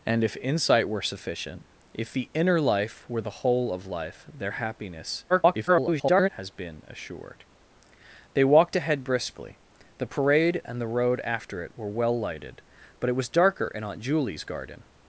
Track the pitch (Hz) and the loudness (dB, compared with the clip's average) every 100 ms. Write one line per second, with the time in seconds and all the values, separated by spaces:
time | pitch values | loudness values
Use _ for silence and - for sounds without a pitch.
0 | - 117 110 - 131 156 - 120 92 104 | 0 2 0 0 -2 -2 4 4 4 -2
1 | - 98 - 82 - 80 - _ _ - | -4 -6 -8 -8 -10 -12 -18 _ _ -8
2 | 113 131 120 156 180 170 139 101 110 - | -6 -6 -4 0 2 4 4 2 0 -6
3 | - 117 107 - 127 123 123 92 95 87 | -6 -4 -4 -2 2 2 0 -4 -6 -8
4 | 80 - - 139 98 - 113 110 101 80 | -8 -10 -20 -8 -6 -4 -6 -6 -10 -10
5 | - - - 180 175 139 107 175 135 156 | -10 -10 0 4 4 4 2 2 4 0
6 | - 180 190 - 95 - 87 78 - - | 4 4 4 -2 -12 -8 -10 -10 -16 -16
7 | - 85 - - - _ _ _ _ - | -12 -12 -12 -16 -20 _ _ _ _ -20
8 | - - - - 135 147 170 180 143 147 | -20 -20 -4 2 8 8 6 0 0 -2
9 | 127 127 - - 57 - _ _ - - | 0 -2 -2 -10 -16 -16 _ _ -20 -10
10 | 127 - 139 147 165 170 - 120 113 120 | -6 0 4 4 4 0 -6 -6 -2 0
11 | 123 123 117 113 - 92 82 - 104 107 | 2 0 -2 -6 -6 -8 -8 -8 -6 0
12 | 117 120 98 78 69 62 _ - - - | 0 0 -4 -6 -12 -16 _ -20 -20 -4
13 | 123 127 123 165 190 - 92 107 107 90 | -2 0 0 4 4 2 -4 -4 -8 -6
14 | 117 156 120 76 - 78 69 73 - _ | -2 0 0 -6 -8 -8 -8 -14 -20 _